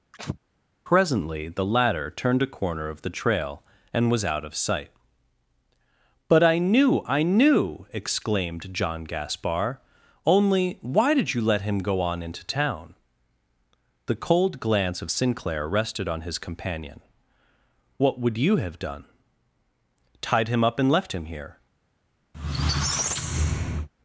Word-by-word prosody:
Presently 105 - +2
the 95 +3 -3
latter 120 +2 +1
turned 125 +1 0
a 135 - +2
corner 85 - -5
of 75 0 -10
the - - -5
trail - - -2 0.3
and 115 0 +2
was 120 -3 +2
out 75 -5 -2
of 75 +1 -12
sight. - - -2 1.4
"But 165 0 +8
I 165 0 +5
knew 235 +10 +4
I 145 +2 +1
knew!" 230 - +4
exclaimed 95 -3 -3
John 80 -4 -3
Gaspar. 100 +9 -4 0.4
"Only, 190 0 +3
why 220 - +3
did 270 - +1
you 120 - -1
let 105 -3 +2
him 100 -2 -2
go 95 0 -1
on 85 -1 -2
into 85 +1 -10
town?" 130 - -3 1.1
The - - -1
cold 180 +2 +1
glance 100 -5 0
of 80 - -4
Sinclair 100 -10 -1
rested 105 +1 -2
on 80 -1 -3
his 80 -1 -5
companion. 80 -4 -8 1.0
"What 135 -2 +1
would 120 -2 0
you 180 - +3
have 85 - -5
done?" - - -8 1.1
"Tied 115 -1 +1
him 120 -1 +1
up 115 +3 +2
and 135 0 +4
left 170 - +1
him 85 -4 -6
here." 75 -3 -12
110 Hz, 130 wpm, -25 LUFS, 85-140 Hz, 1.4 s, But